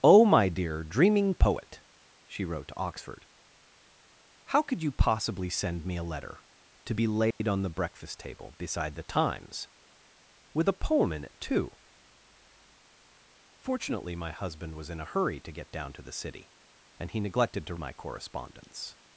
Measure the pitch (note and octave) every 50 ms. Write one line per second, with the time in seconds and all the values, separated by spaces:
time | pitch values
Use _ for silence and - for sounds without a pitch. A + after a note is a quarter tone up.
0 | - D3 F#3 G#3 A#3 G#3+ F3 B2 G2+ F#2+ E2+ F#2 F2 D#2+ D#2 D#2 D#2+ D#2 E2 A#2
1 | E3 G#3 G#3+ G#3 G3+ G3 F#3 - - A2 F2+ - - - - - - - - -
2 | - - - - - - - - F#2+ E2 E2+ D2 C#2+ - - - F#2 F2+ - -
3 | - - - - - - - - - - - - - - - - - - - -
4 | - - - - - - - - - - - D4 D#4 - B3+ F3 D#3+ D3 - -
5 | - A#2+ A2+ G#2+ - - G2 F#2 F#2 F2+ - - - F2+ E2+ E2+ D2+ F#2 F2+ F2
6 | E2+ E2+ D#2+ D2 - - - - - - - - - - - - - - A2+ A2
7 | A2+ A2 G#2+ A2 A2 A2+ - - G#2+ G#2+ G2 G2 G2 F#2 D#2+ - F2 E2+ - -
8 | - - - - - C#2 A#1+ - - - - - F2+ E2 - F2 D#2 D#2 D2+ E2
9 | D#2+ - - D#2+ D#3+ A#2 C#2+ G1+ G1+ G1+ - - - - - - - - - -
10 | - - - - - - - - _ - - D3+ E3 G3 F#3+ - - - D#4 D4
11 | E3+ F#2 D#2 D2+ D2 - - - - - C#4 - D#2 A#1+ - - - - - -
12 | - - - - - - - - - - - - - - - _ _ _ - -
13 | - - - - - - - - - - - - - C4 B3+ B3+ - - B2+ F#2+
14 | - F2 F2 E2+ E2+ D#2+ D#2+ - G2 F2+ D#2+ D#2 F2 D#2+ D#2 D#2 D#2 D2+ E2+ D#2+
15 | D#2 - - G3 F#3+ B2+ D#2+ C#2 - E2 D2+ - D2+ - - D#2+ D2+ C#2 C2+ -
16 | B1+ A#1+ - - - D#2+ C#2 - - - - - - - - - - - - -
17 | E2+ F2 - A2 G#2 G2+ - A#2+ A#2 - - G2 D#2 - F2 E2+ D2+ C2 B1 -
18 | - D#2 A#1 - - - - C2 B1+ - - - - - - - - - - -
19 | - - -